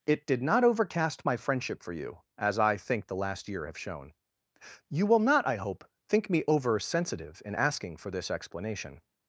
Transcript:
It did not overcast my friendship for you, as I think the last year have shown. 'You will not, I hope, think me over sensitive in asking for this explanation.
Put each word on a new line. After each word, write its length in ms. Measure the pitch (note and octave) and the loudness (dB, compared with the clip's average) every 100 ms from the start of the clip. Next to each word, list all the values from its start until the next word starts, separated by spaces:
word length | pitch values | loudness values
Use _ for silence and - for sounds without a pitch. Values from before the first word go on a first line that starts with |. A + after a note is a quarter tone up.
It 200 | - D3+ | 2 0
did 160 | - B2+ | 2 0
not 220 | C#3 A3 | 2 4
overcast 600 | A#3+ A3+ G3 E3+ D#3+ - | 4 4 0 0 -2 0
my 120 | - B2 | -2 0
friendship 460 | - C3 - G2 | 0 -2 -2 -6
for 100 | - | -6
you, 280 | E2+ B1+ - _ - | -6 -6 -10 _ -2
as 200 | G#2 G2+ | 0 4
I 200 | G#2+ G#2 | 2 2
think 300 | - A#2 - | -2 -4 -2
the 80 | |
last 320 | F#2+ G2 F#2+ - | -4 -4 -6 -6
year 180 | F#2+ | -6
have 120 | D2+ - | -6 -8
shown. 360 | G#2 D#2 C#2 _ _ _ _ _ - - _ | -10 -10 -12 _ _ _ _ _ -20 -20 _
'You 160 | D3 | 0
will 140 | G3+ A3+ | 4 6
not, 280 | A3+ D4 - | 6 4 2
I 80 | G#2+ | -2
hope, 260 | F#2 F#2 - _ _ | -4 -6 -12 _ _
think 200 | G#3+ G#3 | 0 4
me 140 | E3+ - | 2 4
over 320 | D3+ B2+ G#2+ | 2 4 0
sensitive 640 | - E3 F3 F2+ D#2 - | 0 -2 -2 -6 -8 -12
in 100 | G#2 | -6
asking 440 | G2+ C#3+ - F#2 D#2+ | 0 0 0 -10 -8
for 120 | G2+ | -6
this 200 | F2+ - | -6 -4
explanation. 720 | E2+ - F2 G#2+ G2+ C#2+ C#2 _ _ | -6 -6 -8 -6 -6 -10 -14 _ _